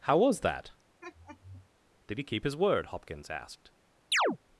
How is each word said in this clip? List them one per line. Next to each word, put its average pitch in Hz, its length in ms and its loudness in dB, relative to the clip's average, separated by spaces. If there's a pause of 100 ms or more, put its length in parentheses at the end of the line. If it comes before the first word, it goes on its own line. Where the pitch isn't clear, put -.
How 143 120 6
was 240 220 4
that? 73 320 -2 (1400)
Did 107 100 -6
he 143 60 -6
keep 107 220 -4
his 143 100 -2
word?" 151 320 2
Hopkins 78 420 -10
asked. - 420 -10 (880)